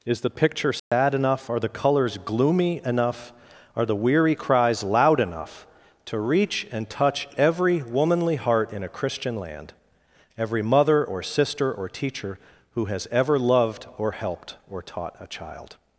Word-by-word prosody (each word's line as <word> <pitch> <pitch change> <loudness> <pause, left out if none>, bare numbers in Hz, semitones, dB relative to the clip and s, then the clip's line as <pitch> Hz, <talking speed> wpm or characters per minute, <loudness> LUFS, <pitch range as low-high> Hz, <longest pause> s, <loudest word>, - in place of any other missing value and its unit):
Is 120 -1 -2
the 125 - -1
picture 155 +3 +1
sad 130 +4 +1
enough, 135 -1 0
are 120 0 -1
the 115 - -3
colors 135 -6 +1
gloomy 150 - +1
enough, 120 -1 -2 0.4
are 115 - +1
the 110 - -1
weary 155 +9 +3
cries 120 -6 +2
loud 115 +9 +5
enough 85 -9 -5 0.4
to 115 - -6
reach 155 - 0
and 110 -2 -6
touch 140 +2 0
every 170 +3 +3
womanly 160 +7 +1
heart 115 -6 0
in 100 -2 -7
a 90 - -8
Christian 135 0 -4
land, 80 -7 -11 0.6
every 115 -1 -2
mother 145 +6 +4
or - - -6
sister 145 -2 0
or 95 -2 -7
teacher 100 -4 -7 0.3
who 115 -3 -3
has 100 -3 -5
ever 130 +4 +3
loved 120 -4 +2
or 110 0 -2
helped - - -8
or - - -9
taught - - -10
a - - -16
child? - - -13
125 Hz, 160 wpm, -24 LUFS, 110-145 Hz, 0.6 s, loud